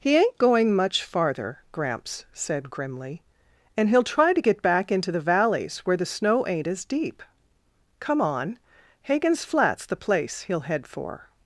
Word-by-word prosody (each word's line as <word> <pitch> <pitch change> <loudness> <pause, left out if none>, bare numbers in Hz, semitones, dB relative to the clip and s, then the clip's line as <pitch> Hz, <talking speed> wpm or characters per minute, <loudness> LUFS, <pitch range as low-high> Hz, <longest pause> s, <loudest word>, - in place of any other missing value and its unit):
"He 285 +2 +4
ain't 445 +9 +3
going 230 -4 +5
much 190 0 +2
farther," 165 -7 -2
Gramps - - -6
said 140 -5 -5
grimly. 135 +3 -9 0.6
"And 215 0 +3
he'll 250 +3 +6
try 305 +8 +4
to 335 - +1
get 210 -6 +2
back 180 +2 +2
into 185 -2 0
the 175 -1 -2
valleys 195 +6 +2
where 185 - +3
the 180 -1 -3
snow 220 +4 +1
ain't 165 -5 -3
as 185 +3 -4
deep. 320 +5 -4 0.8
Come 295 0 0
on. 155 - -2 0.5
Hagen's 310 +4 +1
Flat's 305 -4 +1
the - - -4
place - - -2
he'll 175 -5 -4
head 150 -4 -5
for." - - -11
195 Hz, 170 wpm, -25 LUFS, 170-250 Hz, 0.8 s, he'll